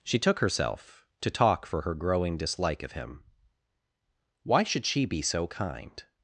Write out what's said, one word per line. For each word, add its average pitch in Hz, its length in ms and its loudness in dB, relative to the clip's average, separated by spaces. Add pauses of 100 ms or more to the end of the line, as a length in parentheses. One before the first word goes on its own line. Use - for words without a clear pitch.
She - 160 0
took 196 200 2
herself - 640 -2 (160)
to - 80 0
talk 104 360 4
for 80 160 -2
her 87 120 -2
growing 87 440 0
dislike 80 460 -2
of - 100 -10
him. 62 300 -10 (1200)
Why 156 200 4
should 131 220 -2
she 139 200 2
be 82 160 -2
so 85 260 -2
kind? - 560 -8 (200)